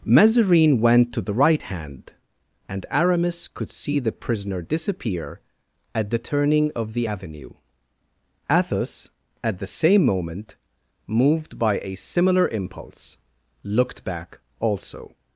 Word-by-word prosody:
Mazarin 185 Hz, -, +6 dB
went 120 Hz, +1 st, +4 dB
to -, -, -2 dB
the 105 Hz, -, -4 dB
right 145 Hz, +7 st, +3 dB
hand 75 Hz, -8 st, -10 dB, 0.5 s
and 95 Hz, -1 st, -6 dB
Aramis 175 Hz, -1 st, +1 dB
could -, -, -8 dB
see 145 Hz, -1 st, 0 dB
the 115 Hz, -4 st, -1 dB
prisoner 100 Hz, -5 st, -4 dB
disappear 150 Hz, -, -3 dB, 0.5 s
at 110 Hz, -2 st, -2 dB
the 115 Hz, -, +1 dB
turning 150 Hz, +4 st, +1 dB
of 110 Hz, -2 st, -4 dB
the 120 Hz, 0 st, -1 dB
avenue. 90 Hz, -, -7 dB, 1.0 s
Athos, -, -, +1 dB, 0.3 s
at 110 Hz, -5 st, -2 dB
the 100 Hz, -, -6 dB
same 165 Hz, -, +4 dB
moment, 95 Hz, +1 st, -3 dB, 0.5 s
moved 145 Hz, +8 st, +1 dB
by 110 Hz, -3 st, +1 dB
a 95 Hz, -1 st, -7 dB
similar 180 Hz, -, +3 dB
impulse, 100 Hz, -5 st, -6 dB, 0.5 s
looked 120 Hz, +5 st, -1 dB
back 85 Hz, -1 st, -7 dB, 0.2 s
also. 105 Hz, -4 st, -3 dB
115 Hz, 125 wpm, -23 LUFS, 100-155 Hz, 1.0 s, Mazarin